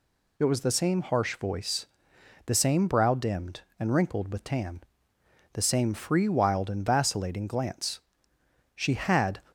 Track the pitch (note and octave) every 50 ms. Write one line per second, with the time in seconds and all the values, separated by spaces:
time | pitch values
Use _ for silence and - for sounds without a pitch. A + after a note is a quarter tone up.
0 | _ _ _ _ _ _ _ _ D3 C3+ C#3 B2+ - B2+ - - F3 F3+ F#3 F#3
1 | D#3 - C3+ A#2+ A2 - - - - G2 F2+ F2+ - - - - - _ _ _
2 | _ _ _ - - - - - - - A#2+ - - C3+ C#3+ E3+ G3 F#3 - A2+
3 | A2 A#2+ B2+ C3 A#2+ A2+ G2+ F2 F2 F2+ F2 - _ _ _ _ A2+ A2 A#2+ D#3+
4 | F3+ E3+ - G#2+ F#2+ F#2+ G2+ G2+ _ - C#3 C3 G#2 F2 F2 E2+ - _ _ _
5 | _ _ _ _ _ _ _ _ _ _ _ A2 - - - B2+ A#2+ A2+ G#2+ -
6 | - - D#3 E3+ G3+ G#3+ F#3 B2+ G2+ G2 F#2+ F#2+ G2 G2+ G2+ G2+ G2 A2 B2 C#3
7 | C3+ - - G#2 F#2 F#2 F2 G2+ G#2 G#2 - B2 C3 A2 - _ - - - -
8 | _ _ _ _ _ _ _ _ _ _ _ _ _ _ _ - - - C3 -
9 | - - F#3+ D3 A2 F#2+ G2+ - _ _